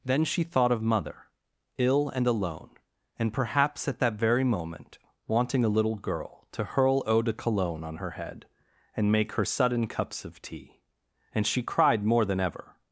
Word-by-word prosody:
Then 130 +4 +2
she 165 +2 0
thought 130 -7 +2
of 120 -2 +1
Mother, 110 -2 -2 0.5
ill 135 +3 +2
and 130 -2 -1
alone, 95 -10 -2 0.5
and 115 -1 -1
perhaps 140 +4 +1
at 140 - -3
that 120 -3 +2
very 115 +4 +2
moment 85 -10 -3 0.3
wanting 125 +3 +1
a 110 - +3
little 110 +1 +1
girl 105 - -7
to - - -3
hurl 135 0 +2
eau 110 +1 +3
de 115 -1 -1
cologne 95 -8 -2
on 80 0 -8
her - - -6
head, - - -10 0.5
and 105 -1 +2
make 110 0 +2
her - - 0
sudden 120 -3 +1
cups - - -5
of - - -14
tea, - - -13 0.5
and 105 -1 0
she 125 +2 +1
cried 110 -3 +3
more 115 0 +3
than 95 -1 -1
ever. 90 -3 -5
115 Hz, 180 wpm, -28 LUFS, 105-125 Hz, 0.5 s, a